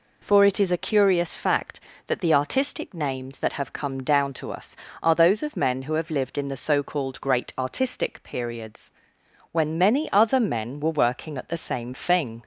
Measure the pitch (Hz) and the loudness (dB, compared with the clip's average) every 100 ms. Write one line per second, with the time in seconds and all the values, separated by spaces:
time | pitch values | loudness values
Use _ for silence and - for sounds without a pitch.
0 | _ _ - 202 202 - 185 175 - 214 | _ _ 2 4 6 4 0 0 0 2
1 | 196 180 175 - 196 151 - - - - | 4 2 -2 -2 0 0 -2 -16 -20 -20
2 | - 143 170 147 147 262 285 - - 170 | -6 -2 2 2 4 0 0 -4 -10 -4
3 | 147 131 131 - - - 139 - 139 135 | -4 -4 -8 -4 -4 -2 -6 -4 -4 -4
4 | 131 143 139 135 117 - - - - - | 2 2 2 -4 -8 -8 -8 -10 -16 -2
5 | 165 160 170 208 302 185 135 127 131 156 | 2 6 4 4 -2 0 0 0 -2 -4
6 | 160 147 131 - 143 135 - 143 143 147 | -2 -2 -2 -4 -4 -4 0 0 0 -4
7 | 135 131 139 127 - - 127 - 262 - | -4 -4 0 0 0 -6 -4 0 -2 0
8 | 165 - - 131 120 117 110 - - _ | -4 -6 -8 -6 -4 -6 -10 -12 -14 _
9 | _ _ _ _ _ 170 151 160 190 269 | _ _ _ _ _ -2 0 4 4 4
10 | 311 - 220 262 208 117 110 143 151 151 | 2 2 4 4 2 0 -4 -2 -2 2
11 | 120 127 - 139 - 165 - 127 120 127 | 2 0 -8 -8 -4 -6 -2 -4 -4 -8
12 | - 180 127 113 | 0 0 0 -8